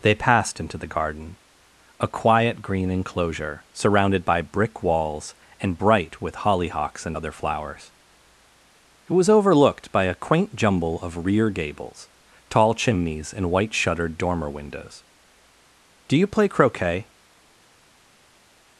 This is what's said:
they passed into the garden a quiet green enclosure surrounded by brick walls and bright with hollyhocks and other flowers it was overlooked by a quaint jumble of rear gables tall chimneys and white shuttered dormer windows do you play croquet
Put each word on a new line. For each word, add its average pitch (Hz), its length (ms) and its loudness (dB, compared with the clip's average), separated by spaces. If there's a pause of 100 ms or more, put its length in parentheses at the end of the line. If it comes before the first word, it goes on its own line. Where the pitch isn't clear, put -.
they 107 140 4
passed 113 440 0
into 82 180 -10
the 85 100 -12
garden 78 500 -6 (600)
a 113 80 0
quiet 113 540 0
green 95 280 -2
enclosure 85 800 -4
surrounded 98 540 2
by 85 160 0
brick 98 400 -4
walls 80 540 -4 (240)
and 92 180 -4
bright 95 460 2
with 85 140 -8
hollyhocks 82 720 -2
and 80 120 -8
other 78 160 -8
flowers 76 640 -8 (1160)
it 160 40 -2
was 180 160 4
overlooked 185 600 4
by 98 140 2
a 90 100 0
quaint 165 400 -2
jumble 85 460 0
of 85 240 -8
rear 107 240 2
gables - 600 -10 (400)
tall 110 260 4
chimneys 82 580 -2
and 90 180 -4
white 98 220 2
shuttered 85 440 -2
dormer 85 340 -4
windows - 540 -14 (1040)
do 131 100 2
you 190 100 4
play 208 220 0
croquet 95 600 0 (1700)